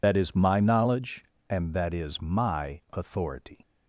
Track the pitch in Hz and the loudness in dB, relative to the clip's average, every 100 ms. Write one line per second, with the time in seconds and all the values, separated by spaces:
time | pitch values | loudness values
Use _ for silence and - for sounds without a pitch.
0 | 101 98 92 92 92 98 104 117 120 123 | 4 2 2 2 4 4 4 4 2 0
1 | 123 - _ _ _ 95 85 85 87 85 | -4 -16 _ _ _ -4 -2 -2 -2 -4
2 | 76 73 80 98 120 78 71 71 _ - | -6 -8 -4 -2 0 -2 -6 -12 _ -10
3 | - - 80 65 - - _ _ | -8 -6 -6 -8 -16 -20 _ _